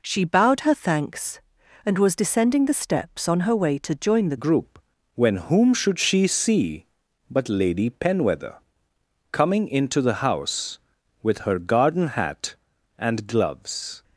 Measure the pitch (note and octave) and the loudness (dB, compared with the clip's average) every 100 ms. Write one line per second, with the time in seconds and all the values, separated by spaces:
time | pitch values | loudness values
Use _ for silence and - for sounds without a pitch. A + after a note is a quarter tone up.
0 | - G#3 F3 F#3 A3+ C4+ D4+ D4 - D3+ | -6 -2 2 4 4 4 0 0 0 -2
1 | D3 - - - _ _ _ - A3 F#3+ | -2 -8 -12 -12 _ _ _ -8 -2 2
2 | G3 - G#3 - A#3 C#4+ C#4 C#4+ - D#3 | 2 2 -2 2 2 2 2 -2 -2 -4
3 | - - - F3 F#3 A3+ E3 C#3 - D3 | -4 -8 -2 0 0 0 0 -2 -4 -4
4 | G#3 A3+ F#3 C3+ D3 D#3 - - _ _ | 0 0 0 -2 0 0 0 -20 _ _
5 | _ - A#2 F#2+ E2+ F3+ B3 A#3+ G3 F#3 | _ 2 2 2 0 4 4 4 0 0
6 | - F#3+ F#3+ - - G#3+ F2+ D#2 _ _ | 0 2 2 0 2 2 0 -6 _ _
7 | _ _ _ C3+ A#2+ G2 F#2 F2 A#2 - | _ _ _ -4 -2 0 0 0 -4 -2
8 | F3 F#3+ A#2 D2 B1+ - _ _ _ _ | -2 0 0 -2 -8 -16 _ _ _ _
9 | _ _ _ - D#3 G3+ G#3 C#3 C3+ D3 | _ _ _ 0 0 0 0 -2 0 0
10 | B2 G#2+ C3 D#2+ C#2 - - - _ _ | 0 0 -2 -2 -4 -8 -10 -14 _ _
11 | _ _ A2 G#2+ - F#2 F2 A#2 C#3+ E3+ | _ _ -2 0 0 -2 0 2 2 2
12 | E3 A#2+ D#2+ - - - _ _ _ _ | -2 -2 -4 -6 -14 -14 _ _ _ _
13 | A#2 A2+ G#2 A2+ F2 C2 - - - - | -4 -4 -2 0 0 -4 -12 -12 -12 -16
14 | _ | _